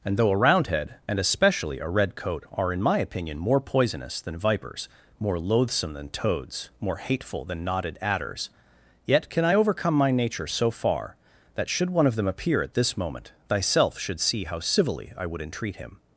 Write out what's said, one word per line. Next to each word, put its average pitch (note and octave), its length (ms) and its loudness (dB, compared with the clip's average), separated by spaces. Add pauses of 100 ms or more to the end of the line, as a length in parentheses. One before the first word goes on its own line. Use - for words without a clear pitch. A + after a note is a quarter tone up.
and G2+ 140 0
though A2+ 120 4
a G2 80 4
roundhead, A2 580 4 (120)
and G2+ 120 0
especially F#2+ 600 0
a D2+ 100 -4
red G2 260 0
coat, E2 280 -4 (100)
are F2+ 200 0
in F2+ 80 -2
my E3 160 2
opinion E2+ 400 -4
more A#2 240 2
poisonous G#2+ 600 -2
than E2 160 -8
vipers, G#2+ 520 -2 (300)
more G2 180 0
loathsome G2 560 0
than D2 140 -10
toads, - 640 -4 (100)
more F#2+ 180 -2
hateful - 460 -4
than E2+ 200 -6
knotted F#2 360 -2
adders, E2+ 500 -4 (560)
yet C#3+ 240 2
can E3 140 2
I F3 120 4
overcome G3+ 400 2
my C#3 180 4
nature A#2+ 340 0
so - 240 2
far, D2+ 460 -2 (400)
that G2+ 120 -2
should F3+ 220 0
one E3 160 4
of B2 80 4
them G#2+ 140 2
appear B2+ 340 0
at C#2 120 -6
this - 220 2
moment, D2 360 -4 (160)
thyself G#2 500 2
should F2 220 -6
see G2+ 240 0
how E2 160 -6
civilly E2+ 580 0
I F#2 80 -4
would E2 160 -4
entreat F#2 340 -6
him." A#1+ 220 -12 (200)